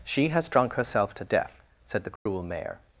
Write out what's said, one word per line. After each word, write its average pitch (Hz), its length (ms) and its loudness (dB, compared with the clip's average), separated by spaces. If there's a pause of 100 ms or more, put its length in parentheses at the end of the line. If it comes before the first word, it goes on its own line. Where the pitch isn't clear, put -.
"She 143 260 2
has 160 200 0
drunk 127 240 4
herself 113 420 0
to 98 100 -10
death," - 360 0 (240)
said - 200 -4
the - 40 -8
cruel 95 320 -4
mayor. 87 380 -8 (200)